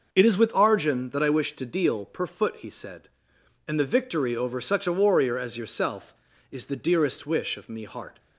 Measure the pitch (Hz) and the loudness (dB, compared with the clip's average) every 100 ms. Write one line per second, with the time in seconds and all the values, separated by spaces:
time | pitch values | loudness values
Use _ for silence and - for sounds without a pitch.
0 | _ - 220 190 226 190 214 214 151 127 | _ 4 6 6 2 4 4 4 2 -2
1 | 127 143 147 156 147 - 127 156 165 110 | -2 -2 2 2 0 -6 -6 0 0 0
2 | 101 - - - 202 - 107 - 101 87 | -8 -8 -8 -2 -4 -4 -10 -10 -10 -14
3 | _ _ _ _ _ _ - 156 135 240 | _ _ _ _ _ _ -4 -2 2 2
4 | - 165 123 117 123 123 - 202 180 175 | 2 -2 0 0 -2 -4 -2 0 0 2
5 | 202 175 131 123 123 107 113 - 165 101 | 4 4 2 -2 -6 -8 -8 -2 -2 -4
6 | - _ _ _ _ 131 - 131 - 170 | -14 _ _ _ _ -12 -8 -4 0 2
7 | 143 - 143 156 101 - 98 113 110 123 | 2 -2 -2 -2 -2 -8 -8 -10 -10 -12
8 | 92 _ _ | -14 _ _